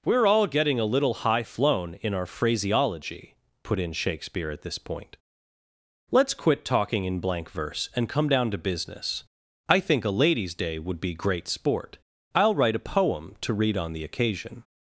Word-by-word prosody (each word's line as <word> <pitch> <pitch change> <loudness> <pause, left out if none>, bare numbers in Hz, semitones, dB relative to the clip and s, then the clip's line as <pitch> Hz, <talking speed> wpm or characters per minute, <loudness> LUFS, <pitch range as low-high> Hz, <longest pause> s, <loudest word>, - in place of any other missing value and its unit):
"We're 245 -3 +4
all 210 +1 +6
getting 145 -5 +2
a 110 - +1
little 130 +3 +2
high 115 +1 +1
flown 110 - 0
in 105 -3 -3
our 90 -1 -3
phraseology," 110 - -1 0.3
put 105 - -2
in 85 -3 -4
Shakespeare 80 +1 -3
at 75 - -9
this - - -5
point. - - -10 0.9
"Let's 265 +2 +5
quit 155 -4 +1
talking 105 -2 +1
in 90 0 -2
blank 85 -2 -3
verse 75 -1 -4
and 120 -2 0
come 150 +1 +1
down 125 -5 +3
to 100 - -3
business. 90 -3 -4 0.5
I 190 - +8
think 155 - +1
a 105 - +1
ladies' 105 - +2
day 80 -2 -3
would 85 +1 -6
be 90 -2 -3
great 85 +1 -2
sport. - - -2 0.4
I'll 215 +1 +5
write 110 - +3
a 110 - -5
poem 105 - 0
to 115 - -1
read 110 0 +1
on 85 -4 -3
the 80 -1 -7
occasion." 115 +5 -3
110 Hz, 180 wpm, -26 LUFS, 90-135 Hz, 0.9 s, I